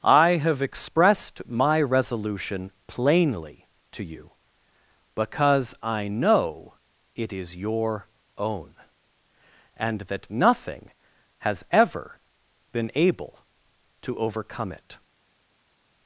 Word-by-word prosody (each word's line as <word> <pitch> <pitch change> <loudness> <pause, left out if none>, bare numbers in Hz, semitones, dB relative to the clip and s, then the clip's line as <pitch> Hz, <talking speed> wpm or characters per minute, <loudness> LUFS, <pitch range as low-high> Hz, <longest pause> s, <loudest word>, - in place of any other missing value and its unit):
I 170 +2 +8
have 155 -3 +1
expressed 180 +8 +2
my 130 +6 +2
resolution 105 -8 -1 0.2
plainly 130 - +1 0.2
to - - -9
you 80 -1 -14 0.8
because 135 +3 +1
I 110 -2 -2
know 105 +2 +1 0.4
it 115 -2 -5
is 90 -2 -8
your 110 +1 -3 0.3
own, 105 -9 -5 1.0
and 110 -1 -3
that 100 0 -8
nothing - - +1 0.5
has - - -2
ever - - +3 0.5
been 115 -2 -3
able 175 +4 +1 0.6
to - - -6
overcome 110 -1 -5
it. - - -17
115 Hz, 95 wpm, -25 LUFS, 105-145 Hz, 1.0 s, I